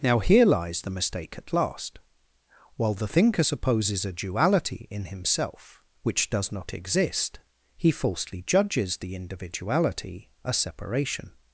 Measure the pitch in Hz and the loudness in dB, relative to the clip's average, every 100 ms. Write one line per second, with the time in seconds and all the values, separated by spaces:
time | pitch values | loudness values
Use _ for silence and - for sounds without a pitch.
0 | 127 120 - 220 226 98 85 - 98 95 | 4 4 8 8 8 6 0 -6 -6 -4
1 | - 92 82 - - 170 135 - - - | -4 -4 -8 -14 -4 -2 -2 -4 -14 -14
2 | _ _ _ _ _ _ _ - 110 101 | _ _ _ _ _ _ _ -2 -2 0
3 | 107 165 233 208 151 135 135 113 104 98 | 2 4 6 4 0 0 2 2 0 -2
4 | 98 87 98 101 160 202 - - - 104 | -4 -4 -4 2 4 4 0 -10 -8 -8
5 | 90 95 87 - 120 - - - _ _ | -8 -6 -2 -2 -4 -8 -20 -20 _ _
6 | 117 - - 104 98 104 - - 90 175 | -2 -2 -2 -2 -2 -6 -8 -10 -4 0
7 | 190 - - - _ _ _ - 165 - | 0 -2 -6 -8 _ _ _ 0 0 2
8 | 120 90 - 87 - 185 202 131 95 - | -2 -2 -8 -8 2 2 2 0 -2 -4
9 | 92 92 90 92 90 - 92 143 151 - | -6 -8 -8 -10 -8 -8 -2 0 0 -2
10 | 101 90 - _ 127 - - - 92 123 | -10 -12 -16 _ -4 -4 -4 -6 -4 -2
11 | 143 - 90 - _ | -2 -6 -10 -20 _